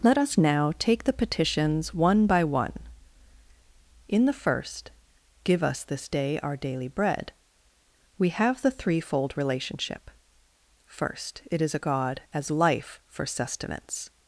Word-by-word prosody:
Let 245 +4 +7
us 285 0 +2
now 150 -4 +4
take 235 +1 +3
the 265 - +2
petitions 160 -9 0
one 185 +5 +5
by 180 -4 +5
one. 135 -7 0 1.3
In 220 +5 +4
the 280 - +3
first," 275 - -3 0.5
Give 180 -3 +3
us 150 - 0
this 140 -2 -7
day 145 +1 -1
our 145 0 -4
daily 130 -2 -5
bread," 195 +10 -1 0.8
we 185 -3 +3
have 240 +8 +1
the 270 - +5
threefold 165 - -1
relationship. 135 -2 -3 0.8
First, - - -7
it 170 -1 0
is 155 -1 +1
a - - -1
God 135 -3 -2
as" 150 0 -4
Life" 160 -5 0
for - - -7
sustenance. - - -5
160 Hz, 140 wpm, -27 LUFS, 140-205 Hz, 1.3 s, Let